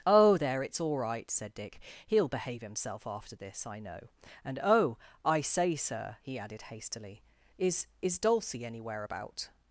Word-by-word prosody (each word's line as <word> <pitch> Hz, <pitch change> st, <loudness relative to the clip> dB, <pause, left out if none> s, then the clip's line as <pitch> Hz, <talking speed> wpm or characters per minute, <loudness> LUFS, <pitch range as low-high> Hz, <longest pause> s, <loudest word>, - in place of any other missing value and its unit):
"Oh, 210 Hz, +1 st, +10 dB
there, 135 Hz, -4 st, 0 dB
it's -, -, -4 dB
all 155 Hz, -3 st, 0 dB
right!" 115 Hz, -2 st, -3 dB
said 105 Hz, 0 st, -2 dB
Dick; 105 Hz, -1 st, -11 dB, 0.3 s
"he'll 215 Hz, -5 st, +5 dB
behave 125 Hz, -3 st, -5 dB
himself 105 Hz, -1 st, -6 dB
after -, -, -8 dB
this, 100 Hz, +1 st, -9 dB
I 105 Hz, -, -9 dB
know. 105 Hz, -2 st, -11 dB, 0.4 s
And 135 Hz, 0 st, -6 dB
oh! 210 Hz, -, +6 dB, 0.3 s
I 160 Hz, -1 st, +4 dB
say, 175 Hz, +3 st, +2 dB
sir," 145 Hz, -, -4 dB
he 130 Hz, -1 st, -7 dB
added 110 Hz, 0 st, -10 dB
hastily, 110 Hz, -2 st, -10 dB, 0.4 s
"is 180 Hz, -1 st, +1 dB
is 180 Hz, -1 st, +1 dB
Dulcie 215 Hz, -, +2 dB
anywhere 115 Hz, -2 st, -7 dB
about?" 105 Hz, -, -7 dB
130 Hz, 165 wpm, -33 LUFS, 110-175 Hz, 0.4 s, Oh